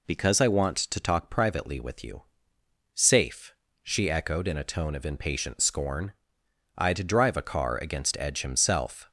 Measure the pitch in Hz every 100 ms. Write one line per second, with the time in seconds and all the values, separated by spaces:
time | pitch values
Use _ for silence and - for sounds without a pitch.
0 | - 82 98 101 127 101 95 - - -
1 | - 85 - - 110 - - 69 62 -
2 | 57 - _ _ _ _ _ _ _ -
3 | - 127 78 - - _ _ _ - -
4 | 95 80 - 80 92 76 71 - 78 71
5 | 76 71 78 69 - - - - 69 71
6 | 101 - _ _ _ _ _ - 90 90
7 | 90 107 127 76 - 82 64 60 76 71
8 | 67 - 71 67 67 65 - 85 62 -
9 | -